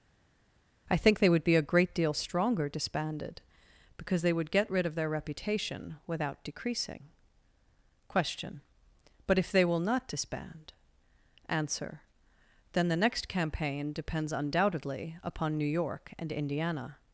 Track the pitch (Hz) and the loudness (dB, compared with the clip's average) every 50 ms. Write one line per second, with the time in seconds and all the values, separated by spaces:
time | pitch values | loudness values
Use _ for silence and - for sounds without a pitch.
0 | _ _ _ _ _ _ _ _ _ _ _ _ _ _ _ _ _ - 180 170 | _ _ _ _ _ _ _ _ _ _ _ _ _ _ _ _ _ 0 0 6
1 | - 220 214 - 214 180 170 165 - 170 165 165 147 - - 175 180 175 - 175 | 6 6 6 8 6 6 6 6 6 4 4 4 4 4 4 4 4 4 2 0
2 | 165 151 147 - - - - 175 190 240 240 175 147 143 - 156 - - - 151 | 0 0 0 -2 -6 -4 -2 0 2 2 2 0 0 -2 -2 -6 -6 -4 -4 -4
3 | 156 156 156 147 - - - - - _ _ - - - - - - _ _ - | -4 -2 -6 -6 -8 -8 -10 -14 -20 _ _ -20 -20 -20 -20 -20 -20 _ _ -14
4 | - - 185 175 165 175 170 165 160 156 - 196 208 - 185 185 175 165 156 165 | -2 -2 0 2 2 2 2 2 0 2 2 0 2 2 0 0 0 0 -2 -2
5 | 160 156 156 151 - - 147 - - 208 214 202 - - - - 165 170 160 147 | -2 0 -2 -2 -4 -6 -8 -6 -2 -2 -2 -2 -2 -6 -8 -8 -8 -10 -12 -12
6 | _ - 165 156 151 143 - _ _ - - - - 240 240 - - - - - | _ -6 -4 -2 -2 -4 -4 _ _ -12 -12 -6 -6 -4 -4 -4 -6 -6 -8 -14
7 | 139 147 - _ _ _ _ _ _ _ _ _ _ _ _ _ _ _ _ _ | -14 -20 -20 _ _ _ _ _ _ _ _ _ _ _ _ _ _ _ _ _
8 | _ _ - 190 160 - - - - 165 - 147 _ _ _ _ _ _ _ _ | _ _ 2 2 2 2 -4 -8 -10 -10 -12 -14 _ _ _ _ _ _ _ _
9 | _ - _ _ - - 190 185 175 - - 190 180 170 170 170 170 202 247 254 | _ -20 _ _ 0 2 2 2 2 4 4 4 4 6 4 2 2 2 0 0
10 | - - - 139 - - 139 131 139 - - 156 156 - _ _ _ _ _ _ | -2 -4 -6 -6 -6 -6 -8 -8 -8 -12 -14 -18 -18 -20 _ _ _ _ _ _
11 | _ _ _ _ _ _ _ - - - - 156 151 147 - - 151 - - 151 | _ _ _ _ _ _ _ -20 -6 -2 0 0 0 -2 -4 -6 -6 -10 -10 -14
12 | _ _ _ _ _ _ _ _ _ _ _ _ _ _ - 180 175 175 165 165 | _ _ _ _ _ _ _ _ _ _ _ _ _ _ 2 2 4 4 4 4
13 | 202 240 - - - - - 190 165 156 - - 160 143 139 143 143 147 151 165 | 4 2 2 -2 -8 -4 -2 -2 0 0 -2 -2 -2 -2 -2 -2 -4 -4 -4 -6
14 | 151 - 165 160 156 147 151 120 147 147 139 165 190 208 175 151 - 143 135 110 | -6 -4 -2 -2 -2 -2 -2 -2 -2 0 2 2 2 2 2 -2 -4 -6 -6 -6
15 | 92 165 165 170 - 175 - - 165 156 156 151 147 147 151 170 170 131 107 139 | -8 -10 -10 -8 -10 -8 -4 -2 -2 0 0 0 0 0 0 0 0 -2 -4 -8
16 | _ - - - 170 151 - - 147 139 143 147 160 170 170 139 123 139 143 _ | _ -16 -12 -10 -8 -6 -4 -4 -2 -2 -2 -2 -2 -2 -2 -4 -6 -10 -12 _
17 | _ _ | _ _